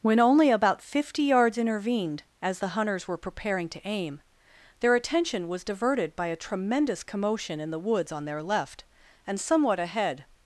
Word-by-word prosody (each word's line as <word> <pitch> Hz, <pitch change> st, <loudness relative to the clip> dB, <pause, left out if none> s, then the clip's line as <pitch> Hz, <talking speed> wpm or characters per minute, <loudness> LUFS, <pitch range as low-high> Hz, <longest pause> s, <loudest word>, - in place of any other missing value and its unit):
When 220 Hz, 0 st, +5 dB
only 275 Hz, +5 st, +8 dB
about 210 Hz, -5 st, +4 dB
fifty 295 Hz, +1 st, -2 dB
yards 245 Hz, -5 st, +5 dB
intervened, 215 Hz, -8 st, -1 dB, 0.2 s
as 185 Hz, +2 st, -2 dB
the 195 Hz, -1 st, -4 dB
hunters 210 Hz, -4 st, -2 dB
were 175 Hz, -3 st, -5 dB
preparing 185 Hz, -1 st, -4 dB
to 165 Hz, +3 st, -12 dB
aim, 170 Hz, -8 st, -5 dB, 0.6 s
their 240 Hz, 0 st, +5 dB
attention 245 Hz, -, 0 dB
was 180 Hz, +1 st, -6 dB
diverted 210 Hz, -, -1 dB
by 175 Hz, -1 st, -3 dB
a 165 Hz, -1 st, -6 dB
tremendous 215 Hz, -, -1 dB
commotion 205 Hz, -5 st, -3 dB
in 155 Hz, +1 st, -7 dB
the 160 Hz, +3 st, -7 dB
woods 220 Hz, -8 st, 0 dB
on 150 Hz, -1 st, -7 dB
their 150 Hz, 0 st, -6 dB
left 205 Hz, +6 st, -3 dB, 0.4 s
and 195 Hz, 0 st, -3 dB
somewhat 270 Hz, -, +3 dB
ahead. 175 Hz, -, -2 dB
205 Hz, 170 wpm, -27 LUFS, 175-235 Hz, 0.6 s, only